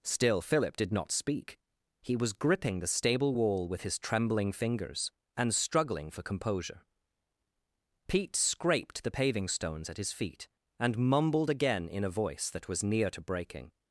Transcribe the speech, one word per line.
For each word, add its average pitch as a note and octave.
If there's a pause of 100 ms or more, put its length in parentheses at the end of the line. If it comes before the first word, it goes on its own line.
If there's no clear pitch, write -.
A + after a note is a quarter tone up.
Still A2
Philip B2+
did G2
not G2
speak. - (440)
He B2
was A#2
gripping C#3
the F2
stable B2+
wall G2+
with F2+
his -
trembling A2
fingers, - (240)
and A#2
struggling G#2+
for -
composure. G2 (1200)
Pete -
scraped -
the A#2
paving A2
stones D#2+
at D#2+
his G2+
feet, - (300)
and A#2+
mumbled D3
again B2
in G2
a F#2+
voice F2
that -
was F2+
near G#2
to -
breaking. F2 (200)